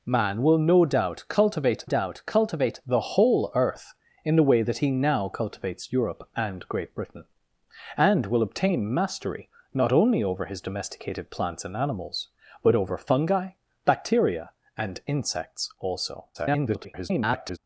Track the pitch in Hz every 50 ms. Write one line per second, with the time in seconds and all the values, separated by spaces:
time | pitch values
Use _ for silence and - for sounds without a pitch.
0 | _ 127 123 120 107 98 101 110 127 156 160 160 156 160 180 180 175 143 139 123
1 | 98 90 82 - - _ - - 214 208 - 165 135 127 110 - - - 147 120
2 | 98 90 85 - _ - - 220 220 202 - 147 135 117 - - _ 127 123 117
3 | - - - - 214 254 233 151 - - - 123 131 101 - - - - - _
4 | _ _ _ _ _ 156 160 160 151 135 127 113 110 120 113 - 147 139 131 127
5 | 135 147 147 113 98 95 - - 113 104 - - - 95 90 - - - 127 127
6 | 117 95 82 _ - _ _ - 113 104 95 90 - _ - 98 85 - _ -
7 | 98 - _ 87 - _ _ _ _ _ _ _ _ _ _ - - - - -
8 | 147 185 208 156 107 98 117 117 110 - - - - 196 185 131 101 104 120 160
9 | 190 185 - - - 98 82 - - _ _ - _ _ - 131 127 - 123 151
10 | 208 254 233 151 107 95 92 95 92 85 98 92 - 95 95 101 92 - - -
11 | - - 92 - 87 _ - - 98 87 82 - - 92 95 110 135 147 120 92
12 | 85 - - - - _ _ _ _ - - - - 113 113 110 95 101 92 -
13 | - - 147 139 156 165 196 190 185 190 _ _ _ _ _ _ _ - 135 -
14 | - - 226 240 196 117 87 80 82 - _ _ _ _ _ - 113 98 90 -
15 | _ - 143 147 110 - - 87 - _ _ - - - - _ - 92 90 -
16 | - - - - - _ _ - 80 - 143 143 147 110 107 95 - - - -
17 | 92 - 196 160 110 110 123 - - - 90 - _